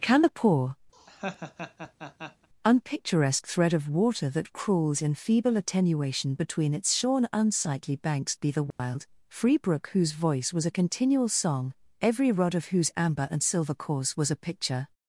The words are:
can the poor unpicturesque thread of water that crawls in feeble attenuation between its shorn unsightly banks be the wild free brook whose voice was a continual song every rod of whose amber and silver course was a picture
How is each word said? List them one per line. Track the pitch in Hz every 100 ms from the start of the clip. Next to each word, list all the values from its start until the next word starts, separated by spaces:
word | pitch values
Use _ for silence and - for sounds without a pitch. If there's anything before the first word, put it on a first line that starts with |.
can | - 269
the | 330
poor | - 220 147 127 135 - - - - 196 - 156 - 156 _ 156 _ 147 _ 156 _ _ -
unpicturesque | 220 247 - 302 - 170 139 135 -
thread | 180 170
of | 165 147
water | 156 233 226 139
that | 151 -
crawls | - - 180 156 143
in | 151
feeble | 147 - 226 247 220
attenuation | - 185 180 156 139 131 135
between | 135 160 - 151
its | 151 -
shorn | - 247 269 233
unsightly | 214 220 - 170 135 - 139
banks | 160 143 131
be | - 147
the | 143
wild | 143 - 123 127 - - _
free | - 233 294
brook | 190 151 -
whose | 196 165
voice | 151 165 135 123
was | 170
a | 165 -
continual | 175 - 262 269 233
song | - 180 135 131 - - _
every | 214 233 269
rod | 185 180
of | 175 -
whose | 185 160 -
amber | 170 143 139
and | 156
silver | - 180 147
course | 147 - 139 131 -
was | 143
a | 147
picture | - 165 - 131 139 _